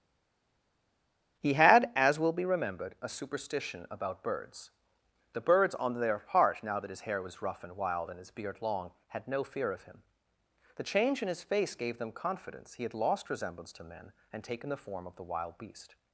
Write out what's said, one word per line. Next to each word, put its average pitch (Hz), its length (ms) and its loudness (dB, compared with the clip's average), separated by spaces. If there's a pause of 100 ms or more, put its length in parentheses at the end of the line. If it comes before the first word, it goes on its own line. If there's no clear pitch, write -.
(1400)
He 143 140 2
had, 202 420 10
as 139 240 6
will 165 140 4
be 180 120 -2
remembered, 101 580 -2
a 117 60 -6
superstition - 840 -6
about 98 320 -6
birds. 78 480 -6 (640)
The 147 80 -4
birds 185 340 6
on 123 260 -2
their 110 180 2
part - 440 4
now 104 180 -2
that 98 100 -8
his 95 100 -10
hair 101 200 -2
was 92 220 -10
rough 95 200 -4
and 90 140 -14
wild 87 320 -2
and 87 100 -10
his 87 120 -16
beard 101 300 -8
long 98 300 -4 (180)
had 110 200 -8
no 135 160 -2
fear 127 260 -4
of 92 140 -8
him. - 140 -20 (800)
The - 60 -8
change 254 380 2
in 196 80 -2
his - 140 -6
face 196 320 0
gave 120 240 -4
them 110 140 -6
confidence; - 600 -8
he 123 80 -6
had 113 100 -4
lost 127 360 -2
resemblance 90 440 -6
to - 100 -16
men, 87 280 -14 (220)
and 107 100 -8
taken 123 260 -8
the 143 80 -4
form 92 300 -8
of 90 80 -12
the 95 80 -14
wild 85 340 -6
beast. - 380 -16 (200)